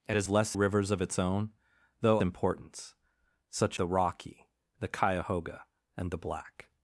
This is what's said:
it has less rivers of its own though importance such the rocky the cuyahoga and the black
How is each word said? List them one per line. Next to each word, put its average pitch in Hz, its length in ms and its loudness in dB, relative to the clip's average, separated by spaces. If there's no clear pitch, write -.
it 107 100 2
has 98 120 2
less 101 300 2
rivers 101 400 2
of 95 100 0
its - 180 -2
own 98 320 0
though 110 200 6
importance 90 720 -2
such - 300 -2
the 92 100 0
rocky 90 640 -2
the 95 80 -6
cuyahoga 90 800 -2
and 92 140 -6
the 87 80 -6
black - 540 -12